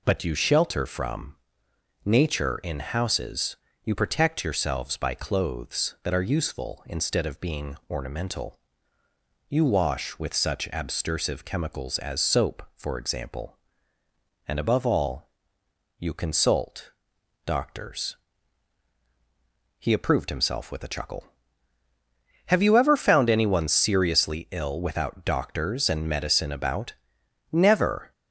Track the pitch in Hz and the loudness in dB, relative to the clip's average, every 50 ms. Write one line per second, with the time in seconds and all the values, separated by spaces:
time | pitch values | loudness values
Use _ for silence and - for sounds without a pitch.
0 | _ - 98 - - 82 78 - - - 143 151 170 - - - 67 - - - | _ 0 0 0 0 -2 -2 0 2 4 4 4 4 2 0 -2 -2 -2 -4 -6
1 | 67 60 57 52 57 69 - _ _ _ _ _ _ _ _ _ _ _ _ _ | -4 -4 -4 -8 -10 -12 -16 _ _ _ _ _ _ _ _ _ _ _ _ _
2 | _ 101 110 123 156 151 - - 73 65 58 - - 85 78 73 73 - - 117 | _ 2 4 4 4 2 0 -2 -2 -2 -2 -4 -6 -6 -6 -6 -6 -4 -2 -2
3 | 120 113 - - 62 55 53 - - - - _ _ _ _ _ _ 110 107 - | 0 0 -2 -2 -4 -6 -6 -6 -6 -6 -8 _ _ _ _ _ _ -4 0 0
4 | 107 - - - 160 160 - - - 80 71 - - 78 67 65 64 - - - | 0 -2 2 2 2 2 2 -2 -4 -4 -4 -2 -2 -2 -2 -2 -4 -6 -6 -4
5 | - 64 65 - - - 101 95 92 76 62 60 58 - - - - - - _ | -2 -4 -4 -6 -4 -2 0 0 0 0 -2 -6 -10 -8 -6 -4 -4 -4 -6 _
6 | _ 90 87 92 92 101 139 160 156 - - - 62 57 53 - - - - 82 | _ 0 0 0 0 2 0 0 0 -2 -4 -6 -8 -8 -8 -12 -12 -6 -4 -4
7 | - - - 90 76 78 71 _ - 87 78 73 73 71 69 - _ _ 85 71 | -4 0 -2 0 -2 -2 -4 _ -4 -4 -4 -4 -6 -8 -10 -12 _ _ -6 -6
8 | 67 67 69 80 90 92 - 73 60 53 - _ _ _ _ _ _ _ _ _ | -4 -4 -6 -6 -6 -4 -6 -6 -8 -8 -10 _ _ _ _ _ _ _ _ _
9 | _ _ _ _ _ _ _ _ _ _ 135 151 160 135 104 95 85 76 67 67 | _ _ _ _ _ _ _ _ _ _ 0 2 4 4 4 4 4 2 0 -2
10 | - - - - 80 78 - - - 80 69 - - - 80 80 73 62 - - | -6 -10 -8 -6 -6 -4 -2 -2 -2 -2 -2 -2 -6 -6 -6 -6 -6 -6 -6 -6
11 | - 85 82 80 - 78 71 69 - - - 90 80 76 - 73 65 65 - - | -4 -2 -2 -2 -2 -4 -6 -8 -8 -6 -4 -4 -4 -4 -4 -6 -8 -6 -6 -6
12 | - 69 67 - - - - 123 110 76 - - - - _ _ - 78 65 62 | -6 -6 -4 -4 -2 2 2 2 2 2 -2 -8 -20 -20 _ _ -6 -4 -4 -4
13 | 58 - - 62 60 58 - 58 55 - _ _ _ _ _ _ _ _ _ _ | -4 -6 -6 -6 -8 -8 -8 -10 -10 -10 _ _ _ _ _ _ _ _ _ _
14 | _ _ _ _ _ _ _ _ _ - 73 71 76 - 120 131 123 127 104 82 | _ _ _ _ _ _ _ _ _ -4 -4 -2 2 2 0 2 2 2 2 2
15 | 71 65 64 80 _ _ _ _ _ _ _ _ _ _ _ _ _ _ _ _ | 2 0 -4 -8 _ _ _ _ _ _ _ _ _ _ _ _ _ _ _ _
16 | 87 82 76 - 87 80 76 - - 127 101 71 - - _ - - - _ _ | -6 -6 -4 -2 -4 -2 0 2 4 4 4 2 0 -4 _ -20 -20 -20 _ _
17 | _ _ _ _ _ _ _ _ _ - 80 69 65 - _ - - - - - | _ _ _ _ _ _ _ _ _ -2 -2 -2 -4 -6 _ -14 -14 -12 -10 -10
18 | - - - _ _ _ _ _ _ _ _ _ _ _ _ _ _ _ _ _ | -10 -10 -10 _ _ _ _ _ _ _ _ _ _ _ _ _ _ _ _ _
19 | _ _ _ _ _ _ _ _ _ _ _ _ _ _ _ _ - 120 110 101 | _ _ _ _ _ _ _ _ _ _ _ _ _ _ _ _ 0 0 0 2
20 | - - 160 110 76 - 73 65 - - 60 57 53 - - - - - - - | 4 2 2 2 2 -2 -4 -2 -2 -2 -2 -6 -6 -8 -10 -8 -8 -8 -8 -8
21 | - - 50 50 - _ _ _ _ _ _ _ _ _ _ _ _ _ _ _ | -8 -8 -10 -12 -12 _ _ _ _ _ _ _ _ _ _ _ _ _ _ _
22 | _ _ _ _ _ _ _ _ _ - 185 175 202 208 208 233 262 294 294 - | _ _ _ _ _ _ _ _ _ 2 2 4 6 6 8 8 8 6 4 4
23 | - - 175 147 123 113 110 110 110 104 95 87 80 78 - - - - 98 95 | 6 6 6 8 8 6 4 4 4 4 4 2 2 2 2 2 2 4 4 4
24 | 92 85 80 - - 80 78 80 - _ - 87 76 71 71 82 90 80 - 87 | 4 6 4 2 2 0 -4 -6 -6 _ -6 -4 -4 -2 -2 -2 -4 -2 -2 -2
25 | 73 62 - - - - 78 67 67 - _ 78 76 90 113 143 - - 80 78 | -4 -4 -6 -4 -2 0 0 0 -2 -4 _ -4 -2 -2 -2 -2 0 0 0 0
26 | 80 80 76 76 - 73 - - 80 73 73 69 65 67 69 90 120 - - _ | 0 0 -2 -2 0 0 0 0 0 -2 -4 -2 -2 -2 -2 -2 -6 -8 -14 _
27 | _ _ _ _ _ _ _ _ _ _ - 165 185 202 214 175 120 67 52 - | _ _ _ _ _ _ _ _ _ _ 2 4 6 4 4 4 2 0 -2 -4
28 | - - _ _ _ _ | -10 -16 _ _ _ _